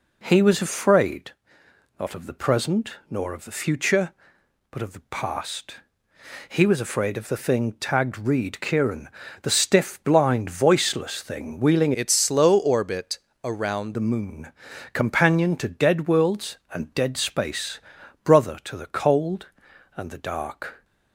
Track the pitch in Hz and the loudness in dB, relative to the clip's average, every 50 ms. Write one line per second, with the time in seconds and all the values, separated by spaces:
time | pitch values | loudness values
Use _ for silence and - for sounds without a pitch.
0 | _ _ _ _ - - 175 190 202 202 190 - - - - - - 196 202 180 | _ _ _ _ 2 4 6 6 8 6 4 4 -2 -6 -6 0 4 6 6 6
1 | 113 82 71 - _ - - _ _ _ _ _ _ _ _ _ _ _ _ _ | 6 2 -4 -10 _ -18 -20 _ _ _ _ _ _ _ _ _ _ _ _ _
2 | 98 90 - 92 87 101 - _ - - 131 117 - - 175 220 220 - - - | -8 -8 -8 -10 -12 -14 -14 _ 0 2 2 2 2 0 -2 -2 -4 -6 -14 -20
3 | _ _ 110 101 90 90 90 85 - - - - - 165 151 139 - - 196 196 | _ _ -6 -6 -4 -6 -8 -10 -12 -12 -12 -6 -4 -4 -4 -2 0 2 2 2
4 | 190 170 _ _ _ _ _ _ _ _ _ _ _ _ - 127 117 98 - 95 | 0 -2 _ _ _ _ _ _ _ _ _ _ _ _ -10 -10 -10 -10 -12 -18
5 | _ _ - - - 90 78 76 - - - - - - - - _ _ _ _ | _ _ -8 -6 -6 -6 -6 -6 -8 -8 -12 -12 -12 -16 -20 -20 _ _ _ _
6 | _ _ _ _ - - - - - _ - - 180 208 196 131 117 - - 117 | _ _ _ _ -20 -20 -20 -20 -18 _ 2 2 4 4 4 0 0 -4 -2 -2
7 | 104 104 104 110 110 - 135 - - - 131 117 120 117 107 _ - - 143 131 | -2 -2 -4 -6 -6 -6 -6 -4 0 0 0 2 0 -2 -4 _ -6 -2 0 0
8 | 131 127 107 107 104 123 143 135 104 92 - - - - 160 151 143 113 90 78 | 0 -2 -6 -4 -2 0 0 0 -2 -4 -8 -8 -6 -2 0 0 0 0 -2 -6
9 | 73 - - - - - - - - - - - - - - 185 - - - - | -12 -16 -20 -20 -20 -20 -20 -8 -4 -2 0 0 2 4 4 2 2 2 -12 -6
10 | _ 147 156 160 147 135 127 117 104 90 87 90 131 156 185 - - - - 113 | _ 4 4 6 6 4 2 0 0 -4 -2 2 4 4 4 4 2 -2 -4 -6
11 | - - - - - - 82 76 76 80 78 87 120 147 160 160 160 151 131 113 | -8 -8 -10 -12 -10 -10 -12 -10 -10 -12 -6 0 2 4 4 4 2 2 0 -2
12 | 123 - - - - - 139 139 151 170 196 202 - 147 127 113 104 95 95 92 | 0 0 0 0 0 0 2 4 6 6 6 4 4 2 2 2 0 -2 -6 -6
13 | - _ - - _ _ _ _ - 123 113 104 110 104 104 101 104 110 107 117 | -6 _ -12 -12 _ _ _ _ -8 -8 -6 -4 -4 -2 -2 -4 -6 -6 -4 -2
14 | 110 110 120 117 101 95 85 78 78 - _ _ - - - - - - _ - | -2 0 0 -2 -4 -8 -10 -14 -16 -18 _ _ -20 -20 -20 -18 -20 -10 _ -2
15 | 123 113 - - 170 160 165 165 170 180 170 - - 104 87 _ 143 151 180 165 | -2 0 2 2 4 4 4 2 2 0 0 -2 -4 -8 -2 _ 2 2 2 2
16 | 156 165 160 160 160 175 202 202 - - - _ _ _ - - 78 - _ - | 0 0 2 2 2 2 -2 -6 -10 -14 -14 _ _ _ -10 -10 -10 -6 _ -2
17 | 127 131 127 - - - _ - 101 76 - - - - - - _ - - - | -2 -2 -2 -4 -6 -4 _ -4 -4 -4 -6 -8 -8 -10 -12 -14 _ -20 -20 -20
18 | - - _ _ _ - 156 151 120 90 78 - _ - - - 80 - - - | -20 -20 _ _ _ 6 6 6 6 2 -10 -12 _ -14 -12 -12 -12 -10 -8 0
19 | - 151 143 143 160 165 185 190 - - _ _ _ _ - - _ _ _ - | 2 2 2 2 0 -2 -6 -8 -10 -18 _ _ _ _ -20 -20 _ _ _ -10
20 | 95 85 90 87 - 90 87 80 76 76 - _ - - - - _ _ _ _ | -10 -10 -10 -10 -8 -8 -6 -6 -6 -8 -10 _ -14 -14 -14 -20 _ _ _ _
21 | _ _ | _ _